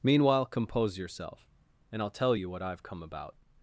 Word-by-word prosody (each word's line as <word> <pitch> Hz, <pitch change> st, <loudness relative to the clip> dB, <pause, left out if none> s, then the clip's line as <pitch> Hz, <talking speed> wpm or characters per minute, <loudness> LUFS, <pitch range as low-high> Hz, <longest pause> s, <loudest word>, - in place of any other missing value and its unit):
Meanwhile 135 Hz, -1 st, +6 dB
compose 110 Hz, -4 st, -1 dB
yourself, 95 Hz, -2 st, -10 dB, 0.4 s
and 110 Hz, -, -5 dB
I'll 105 Hz, -, -1 dB
tell 125 Hz, +4 st, +2 dB
you 95 Hz, -5 st, -2 dB
what 90 Hz, +1 st, -8 dB
I've 90 Hz, -2 st, -6 dB
come 85 Hz, -3 st, -12 dB
about. 80 Hz, -, -11 dB
105 Hz, 180 wpm, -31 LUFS, 90-130 Hz, 0.4 s, Meanwhile